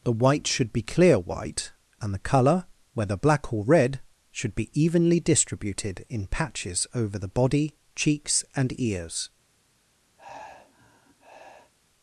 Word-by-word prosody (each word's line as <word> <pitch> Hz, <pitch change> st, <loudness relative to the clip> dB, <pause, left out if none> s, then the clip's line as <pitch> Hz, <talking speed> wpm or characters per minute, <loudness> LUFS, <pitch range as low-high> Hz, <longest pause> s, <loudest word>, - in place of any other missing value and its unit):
The 120 Hz, -, 0 dB
white 130 Hz, +5 st, +2 dB
should 125 Hz, -6 st, 0 dB
be 120 Hz, -, -1 dB
clear 165 Hz, -, +5 dB
white, 90 Hz, -, -7 dB, 0.3 s
and 105 Hz, -, -5 dB
the 95 Hz, 0 st, -9 dB
colour, 145 Hz, +7 st, +3 dB, 0.3 s
whether 105 Hz, -3 st, -2 dB
black 145 Hz, -, +1 dB
or 105 Hz, -2 st, -3 dB
red, 135 Hz, -1 st, +4 dB, 0.3 s
should 110 Hz, -7 st, -6 dB
be 110 Hz, -2 st, -5 dB
evenly 170 Hz, +2 st, +3 dB
distributed 105 Hz, -, 0 dB
in 110 Hz, -6 st, -7 dB
patches 90 Hz, -1 st, -3 dB
over 110 Hz, -3 st, -3 dB
the 100 Hz, -, -8 dB
body, 145 Hz, +8 st, 0 dB, 0.2 s
cheeks, 150 Hz, -1 st, +2 dB
and 135 Hz, -3 st, -2 dB
ears. 95 Hz, -10 st, -4 dB
125 Hz, 125 wpm, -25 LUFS, 105-150 Hz, 0.3 s, clear